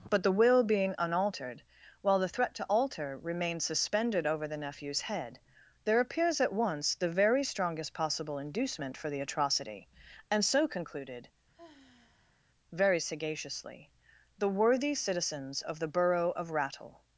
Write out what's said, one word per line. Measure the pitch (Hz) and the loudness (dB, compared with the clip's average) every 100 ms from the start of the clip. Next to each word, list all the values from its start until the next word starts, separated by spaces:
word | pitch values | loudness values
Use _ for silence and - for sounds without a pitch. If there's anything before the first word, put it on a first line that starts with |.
| - | 0
But | 202 | 2
the | 190 | 4
will | 190 233 254 | 6 8 6
being | 220 208 190 - | 6 2 2 0
unaltered, | 170 175 202 - 127 117 _ _ - _ | 0 2 0 -2 -10 -12 _ _ -20 _
while | 196 196 | 2 2
the | 185 | 2
threat | - 247 | 0 -2
to | - | -2
alter | - 214 269 - 143 135 | 2 2 2 -2 -6 -6
remains | 165 175 170 170 | -4 -2 -2 -2
suspended | - 160 - 208 233 196 | -2 -2 0 0 2 2
over | 151 156 151 | 0 0 -2
the | 151 | -4
nephew's | 143 - 143 143 | -6 -8 -6 -6
head, | - 196 123 123 _ - - _ | -4 -6 -6 -12 _ -20 -20 _
there | - 226 | 2 2
appears | 247 - 339 311 | 2 0 0 2
at | 170 | 0
once | 196 220 151 - | 2 0 0 -4
the | - 175 | -2 0
very | 170 208 262 | 4 4 4
strongest | 269 - 175 160 156 | 0 -2 -2 -2 -8
possible | - 156 - 151 143 | -2 -2 -2 -4 -6
inducement | 147 170 262 - 135 - | -4 -4 -4 -4 -8 -6
for | 156 | -4
the | 139 | -4
atrocity, | 139 - 143 - 135 104 - - - - _ | -4 0 0 0 -4 -12 -16 -20 -20 -20 _
and | 214 | 0
so | 202 269 311 | 2 2 2
concluded, | 180 160 147 131 123 120 _ _ _ 339 285 262 - 226 _ _ _ _ _ _ | -2 -6 -8 -10 -12 -16 _ _ _ -20 -20 -20 -20 _ _ _ _ _ _ _
very | 170 196 170 | 0 2 2
sagaciously, | - 151 156 151 139 - - 127 - _ _ _ _ - | 0 -6 -4 -6 -8 -10 -12 -16 -20 _ _ _ _ -2
the | 202 | 0
worthy | 196 226 254 294 285 | 4 4 4 2 -2
citizens | - 175 - 147 135 - | -2 -2 -2 -6 -6 -8
of | - 156 | -8 -6
the | 160 | -2
borough | 180 180 175 170 | 2 2 4 2
of | 180 170 | -2 -4
Rattle. | 156 139 - - - _ | -2 -2 -6 -16 -18 _